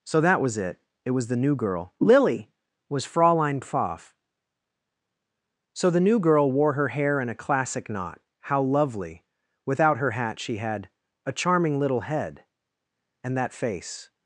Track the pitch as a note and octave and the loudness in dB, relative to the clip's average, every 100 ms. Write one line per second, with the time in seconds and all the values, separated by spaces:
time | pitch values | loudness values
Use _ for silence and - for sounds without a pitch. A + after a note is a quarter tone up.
0 | - D#3+ E3 F#3 C3+ G#2+ F#2 E2+ _ _ | 0 2 4 2 0 -2 -4 -6 _ _
1 | B2+ C3 A#2 B2 C3+ C3+ G#2 F2+ F2+ _ | -4 -4 -2 -2 0 0 -2 -4 -8 _
2 | G3 C4 A3+ A2 A2 _ _ _ _ C#3+ | 6 6 6 -2 -8 _ _ _ _ -8
3 | - E3+ E3+ E3+ D3 C#3 - C#3 G2 E2 | -4 2 4 4 0 -4 -4 -4 -2 -6
4 | - _ _ _ _ _ _ _ _ _ | -14 _ _ _ _ _ _ _ _ _
5 | _ _ _ _ _ _ _ - F3+ E3+ | _ _ _ _ _ _ _ -2 0 4
6 | F#3 A#3 E3 D3+ C#3+ C3+ D3+ C#3 C#3 C3 | 4 4 4 4 4 2 0 0 -2 0
7 | C#3+ C#3+ B2 G#2+ - C#3 B2 B2+ - G#2 | 0 0 -2 -8 -2 -2 0 -6 -6 -6
8 | F2 D2 _ _ - C#3 C3+ C#3+ D3 A2 | -6 -12 _ _ -4 0 2 2 0 -2
9 | E2+ E2 _ _ _ _ - C3+ D#3 C3 | -10 -12 _ _ _ _ -6 2 2 2
10 | C3+ A2+ A2+ - - G#2+ A2 G#2+ - _ | -2 -2 -6 -6 -8 -6 -4 -6 -8 _
11 | _ _ - - F3+ F3+ E3 C#3 C#3 B2 | _ _ -10 -4 0 2 2 0 0 -2
12 | G2+ D3+ F2+ D2 _ _ _ _ _ _ | -2 -6 -6 -12 _ _ _ _ _ _
13 | _ _ B2+ B2+ B2 - B2+ F2 - - | _ _ -6 -4 -4 -4 -6 -6 -10 -16
14 | - _ | -18 _